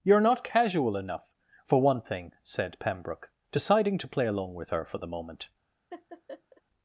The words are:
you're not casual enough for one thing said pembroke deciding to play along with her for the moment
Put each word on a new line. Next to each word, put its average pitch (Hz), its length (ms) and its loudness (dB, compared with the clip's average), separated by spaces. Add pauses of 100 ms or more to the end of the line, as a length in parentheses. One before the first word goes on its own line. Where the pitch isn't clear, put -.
you're 202 180 6
not 226 220 4
casual 175 540 2
enough 92 360 -8 (340)
for 135 120 4
one 131 220 4
thing 90 400 -8
said - 380 -4
pembroke 90 500 -6 (220)
deciding 196 480 2
to - 80 -8
play 131 180 -2
along 95 300 -2
with 85 160 -8
her 82 160 -2
for - 120 -10
the 87 80 -10
moment 82 440 -10 (1400)